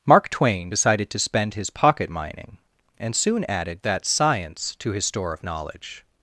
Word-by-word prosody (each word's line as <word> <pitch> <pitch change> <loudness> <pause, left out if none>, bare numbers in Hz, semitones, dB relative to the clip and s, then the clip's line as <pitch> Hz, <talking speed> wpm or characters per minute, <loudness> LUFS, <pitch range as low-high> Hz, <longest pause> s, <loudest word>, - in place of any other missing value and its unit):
Mark - - +7
Twain 90 -6 0
decided 105 0 +2
to - - -6
spend 105 -1 0
his 105 -2 -5
pocket 150 0 +3
mining, 80 -3 -10 0.4
and 115 0 -4
soon 215 0 +2
added 85 -2 -4
that 100 -3 -2
science 105 - +1
to - - -5
his 100 -1 -2
store 85 -4 -2
of 80 - -12
knowledge. 80 -3 -10
100 Hz, 175 wpm, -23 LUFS, 85-110 Hz, 0.4 s, Mark